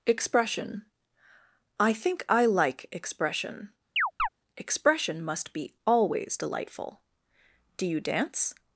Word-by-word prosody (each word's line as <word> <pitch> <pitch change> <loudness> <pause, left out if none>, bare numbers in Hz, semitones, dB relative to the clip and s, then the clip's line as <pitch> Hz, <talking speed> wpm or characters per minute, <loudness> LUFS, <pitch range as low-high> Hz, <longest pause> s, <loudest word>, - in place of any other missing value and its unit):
'Expression; 230 -2 +1 1.0
I 215 +2 +5
think 360 +12 -2
I 235 +1 +6
like 210 -5 +2
expression. 210 -3 -4 0.9
Expression 295 - +2
must 155 +1 -5
be 155 - -7
always 235 - +3
delightful.' - - -6 0.8
'Do 185 - -2
you 160 -4 -1
dance? - - 0
225 Hz, 95 wpm, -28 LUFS, 190-240 Hz, 1.0 s, I